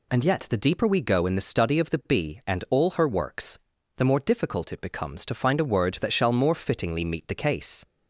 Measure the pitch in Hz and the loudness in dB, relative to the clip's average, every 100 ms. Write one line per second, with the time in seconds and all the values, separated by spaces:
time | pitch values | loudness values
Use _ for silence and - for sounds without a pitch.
0 | _ 127 147 170 - 110 139 160 220 196 | _ 0 2 0 -2 0 0 2 2 0
1 | 113 92 90 95 - - 117 151 160 151 | 2 2 2 0 0 2 2 2 0 -4
2 | _ 117 78 87 - 90 - 131 175 - | _ 0 0 -8 -4 -4 0 2 2 2
3 | 156 95 69 - - - _ _ _ - | 0 0 -4 -6 -8 -10 _ _ _ 0
4 | 131 135 - 240 - 95 80 113 90 - | 2 2 2 0 0 -4 -6 -8 -10 -8
5 | 73 69 - 123 127 147 151 98 90 - | -8 -8 -8 -2 0 0 2 2 2 0
6 | 104 - 120 120 139 165 - 123 87 82 | -2 2 2 4 2 0 -2 -4 -2 -2
7 | 82 82 - - 151 95 - - - _ | -2 -4 -6 -4 -2 -2 -4 -6 -10 _